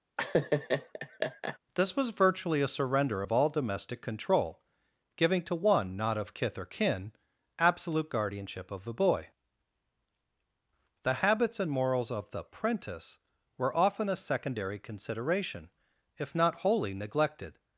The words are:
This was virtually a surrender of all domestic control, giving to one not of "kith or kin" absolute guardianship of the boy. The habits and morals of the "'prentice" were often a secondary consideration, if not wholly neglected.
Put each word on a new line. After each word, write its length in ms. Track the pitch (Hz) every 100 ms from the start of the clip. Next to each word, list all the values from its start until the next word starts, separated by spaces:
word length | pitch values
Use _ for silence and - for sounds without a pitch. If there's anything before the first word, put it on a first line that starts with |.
| _ - - 165 - 147 - 143 - - - - - - - - _ -
This 200 | 190 -
was 140 | 254
virtually 520 | - 190 185 170 151
a 60 | 139
surrender 540 | - 131 135 143 98
of 100 | 98
all 180 | 113 151
domestic 520 | 151 120 98 - 120
control, 640 | - 107 - 185 85 - _ _ _ _ _ -
giving 260 | 165 185
to 100 | 170
one 420 | 170 202 170 92 95
not 220 | 110 107
of 140 | 101
"kith 240 | - 113 -
or 80 |
kin" 480 | 90 - 208 98 104 _ _ _ _ -
absolute 500 | 170 170 - 156 156
guardianship 600 | 117 104 101 101 - 92
of 140 | 95
the 100 | 101
boy. 340 | 117 190 98 82 _ _ _ _ _ _ _ _ _ _ _ _ _ _ _ _ _
The 120 | 131
habits 460 | 127 196 214 226 -
and 100 | 180
morals 400 | 135 131 127 117
of 200 | 113 -
the 140 | 95
"'prentice" 760 | - - 220 220 - 85 - - _ _ _ -
were 180 | 131 160
often 320 | 196 196 208
a 80 | 180
secondary 600 | - 131 143 117 95 101
consideration, 920 | - 104 - 110 131 190 190 87 78 _ _ _ _ _
if 180 | 143
not 280 | 165 170 -
wholly 320 | 190 220 107
neglected. 640 | 98 104 147 151 - 87 - _